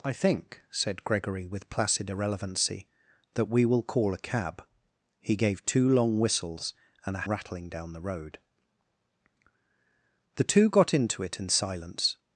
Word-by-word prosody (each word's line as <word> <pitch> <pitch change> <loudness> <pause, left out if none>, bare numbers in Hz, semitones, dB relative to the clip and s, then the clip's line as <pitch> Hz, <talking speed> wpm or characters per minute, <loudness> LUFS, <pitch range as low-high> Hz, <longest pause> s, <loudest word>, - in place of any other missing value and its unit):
"I 135 - -2
think," 185 +6 -1
said - - -2
Gregory, 100 -3 -2
with 100 +2 -10
placid 105 -2 +1
irrelevancy, 100 -1 -2 0.5
"that - - 0
we 120 +1 +4
will 120 0 +3
call 110 -5 0
a 95 - -9
cab." - - -4 0.5
He 110 - 0
gave 105 -4 0
two 130 0 +4
long 115 -4 +4
whistles, 85 -7 0 0.3
and 95 0 -5
a 95 - -5
rattling 90 -4 -6
down 85 0 -10
the 80 - -13
road. 85 -6 -8 2.0
The - - +2
two 210 +2 +6
got 195 -4 +6
into 115 -9 +2
it 95 +2 -6
in 95 -2 -7
silence. 90 -3 +1
100 Hz, 150 wpm, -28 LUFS, 95-120 Hz, 2.0 s, two